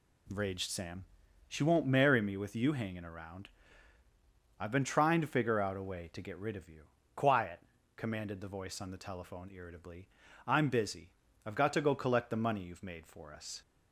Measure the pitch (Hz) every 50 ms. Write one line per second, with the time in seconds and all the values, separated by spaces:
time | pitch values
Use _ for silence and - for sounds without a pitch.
0 | _ _ _ _ _ - 101 98 104 98 92 90 - - - - 92 85 87 92
1 | 92 - - - - _ _ - - _ - - 143 156 170 165 135 135 131 131
2 | 135 147 135 117 104 101 98 98 101 101 - 117 117 147 151 131 110 95 90 87
3 | 85 82 82 82 82 82 85 92 101 - _ _ - - - - - - _ _
4 | _ _ _ _ _ _ _ _ _ _ _ _ - 107 113 139 135 - - 151
5 | 151 160 165 170 151 135 - 131 113 117 113 104 98 95 95 98 98 95 95 87
6 | 85 85 - - 87 101 90 85 98 110 101 95 - - 80 78 - - _ _
7 | _ _ _ - - 143 135 120 107 87 85 - - _ _ _ _ _ _ -
8 | - 113 110 110 107 101 104 95 104 95 101 98 95 95 - - 101 92 98 92
9 | - - 95 90 87 - 98 90 90 98 98 92 90 85 85 85 - 87 85 87
10 | 92 _ _ _ - - - - - 117 127 151 156 135 127 120 107 - - 87
11 | 82 - _ _ _ _ _ _ _ 110 104 101 139 147 - 165 143 147 135 -
12 | - 131 123 120 - - 117 110 113 117 110 101 90 87 87 - - 95 85 82
13 | 80 - - 92 80 73 73 85 - - - - _ _ _ _ _ _